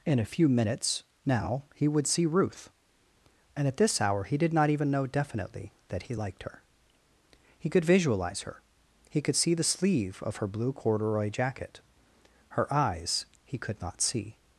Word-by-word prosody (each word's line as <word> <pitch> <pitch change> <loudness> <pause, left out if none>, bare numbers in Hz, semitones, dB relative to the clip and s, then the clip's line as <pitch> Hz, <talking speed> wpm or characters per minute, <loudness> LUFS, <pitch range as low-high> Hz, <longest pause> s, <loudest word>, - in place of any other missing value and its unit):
In 145 -7 +3
a 110 - 0
few 160 - +3
minutes, 120 -5 +1 0.2
now, 125 0 0
he 145 - +1
would 150 -1 +2
see 170 +3 +4
Ruth. 185 +4 0 0.9
And 145 -1 0
at 135 - -2
this 215 0 +4
hour 100 -1 +1
he 145 - -2
did 165 +1 +1
not 150 -2 +5
even 150 -1 +1
know 140 -1 +1
definitely 130 -7 -5 0.2
that 90 - -6
he 120 +2 -7
liked 105 -4 -8
her. - - -13 1.0
He - - -4
could 180 +2 +3
visualize 140 - +3
her. - - -14 0.5
He 150 - 0
could 150 -1 -1
see 170 - +5
the 165 -2 -1
sleeve 145 - +1
of 110 - -6
her 105 - -3
blue 115 +6 -3
corduroy 110 -3 0
jacket; 125 +4 -4 0.7
her - - -1
eyes - - +1 0.2
he - - -8
could - - -8
not - - -9
see. - - 0
135 Hz, 175 wpm, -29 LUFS, 110-155 Hz, 1.0 s, not